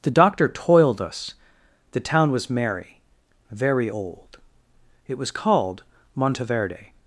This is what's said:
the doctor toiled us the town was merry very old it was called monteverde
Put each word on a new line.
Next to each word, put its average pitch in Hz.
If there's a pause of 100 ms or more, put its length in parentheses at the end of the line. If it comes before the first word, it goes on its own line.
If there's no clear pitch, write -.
the 143
doctor 160
toiled 151
us - (580)
the 123
town 156
was 127
merry 113 (500)
very 123
old 101 (680)
it 131
was 131
called 104 (300)
monteverde 120 (140)